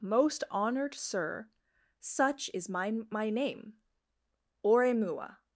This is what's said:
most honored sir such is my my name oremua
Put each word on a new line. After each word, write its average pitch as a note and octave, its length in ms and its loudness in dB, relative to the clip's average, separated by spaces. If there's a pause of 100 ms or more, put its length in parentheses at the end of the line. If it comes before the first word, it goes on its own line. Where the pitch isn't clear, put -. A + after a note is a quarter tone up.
most A#3+ 460 2
honored B3+ 460 -2
sir G3 520 -6 (520)
such - 560 0
is F3+ 120 -6
my G#3 440 -2
my G#3+ 180 -2
name A3 460 -4 (920)
oremua A3+ 760 4 (140)